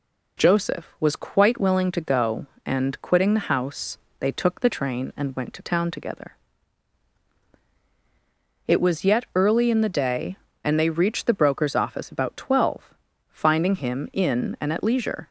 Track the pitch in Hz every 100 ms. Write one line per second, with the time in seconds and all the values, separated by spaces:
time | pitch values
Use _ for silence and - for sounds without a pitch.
0 | _ _ _ - 151 202 - - - _
1 | 151 - - - 208 240 190 185 185 175
2 | 160 131 113 117 143 _ - 135 135 -
3 | - 175 196 214 - 135 135 - - -
4 | _ _ 139 - 180 - 247 - 139 123
5 | 135 - 143 131 123 - - 170 170 -
6 | - - - _ _ _ _ _ _ _
7 | _ _ _ _ _ _ _ _ _ _
8 | _ _ _ _ _ _ - 156 180 165
9 | 190 220 - 185 196 226 240 226 220 160
10 | 127 123 175 196 _ _ 147 156 165 156
11 | 190 - - 208 147 139 147 117 113 -
12 | - 151 131 - - 262 156 - _ _
13 | _ _ _ - 160 160 180 196 123 127
14 | 151 - 170 123 156 - 147 156 220 254
15 | - - -